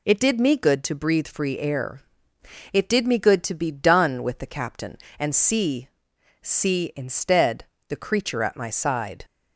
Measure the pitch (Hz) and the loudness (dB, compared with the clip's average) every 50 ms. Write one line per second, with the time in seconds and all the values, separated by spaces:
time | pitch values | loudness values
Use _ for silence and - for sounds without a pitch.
0 | _ 202 208 202 254 262 247 226 240 277 302 - - 156 139 135 - - 160 143 | _ 2 2 4 4 2 2 4 4 4 2 4 4 2 2 2 0 -6 -6 -2
1 | 156 156 160 160 156 - - - 147 139 131 - 147 147 147 139 - - - 135 | 0 0 0 0 0 -4 -6 -4 -4 -4 -4 -4 -4 -2 -2 -2 -4 -6 -8 -14
2 | _ _ _ _ _ _ _ _ - - - - - - - 196 190 _ 226 254 | _ _ _ _ _ _ _ _ -20 -20 -20 -20 -16 -2 0 0 2 _ 2 2
3 | 233 247 247 220 - 214 202 180 - - 180 156 170 165 143 139 - 165 170 185 | 4 2 0 4 6 4 4 4 2 -8 -6 -4 -4 -6 -4 0 4 4 6 6
4 | 175 147 131 123 120 123 123 _ 135 - - 151 127 113 _ - - 95 - - | 4 2 0 -2 -4 -6 -6 _ -12 -12 -8 -8 -8 -8 _ -12 -12 -12 -12 -16
5 | - - - - 147 151 143 - - 175 220 226 208 156 135 120 127 _ _ _ | -20 -20 -10 -6 -6 -2 -2 0 0 0 0 0 -2 -2 -4 -6 -8 _ _ _
6 | _ _ _ _ _ _ _ _ _ - - - - 190 185 180 170 156 _ - | _ _ _ _ _ _ _ _ _ -8 -6 -2 0 0 0 0 -4 -6 _ -12
7 | 127 127 - - - - 185 180 147 120 113 - - _ _ _ _ _ 143 - | -12 -8 -8 -8 0 2 4 4 4 2 0 -4 -12 _ _ _ _ _ -10 -10
8 | - - 214 208 196 - - 113 110 101 - - 120 113 - - - 151 131 123 | -4 -2 -2 -2 -2 -4 -4 -2 -2 -2 -4 -6 -8 -8 -6 -4 -2 -2 -2 -2
9 | 110 98 92 - - _ _ _ _ _ _ | -4 -6 -10 -14 -18 _ _ _ _ _ _